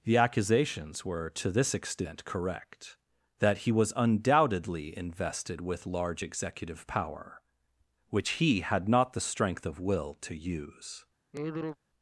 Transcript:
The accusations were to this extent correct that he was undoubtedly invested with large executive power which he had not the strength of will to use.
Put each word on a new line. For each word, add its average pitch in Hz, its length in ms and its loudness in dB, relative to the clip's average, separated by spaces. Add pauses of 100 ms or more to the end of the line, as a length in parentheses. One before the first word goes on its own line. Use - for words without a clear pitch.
The 113 140 4
accusations 113 880 2
were 85 260 -4
to - 200 -2
this 117 240 2
extent - 500 -6
correct - 720 -6 (400)
that 101 220 4
he - 120 0
was 110 240 4
undoubtedly 107 1000 2
invested 85 640 -6
with 87 240 -4
large 87 380 -2
executive 82 680 -8
power 76 560 -6 (680)
which 104 200 0 (100)
he 131 200 6
had 95 280 0
not 123 240 4
the - 80 -4
strength - 460 -2
of 80 120 -6
will 90 360 -2
to - 200 -12
use. 78 680 -8 (960)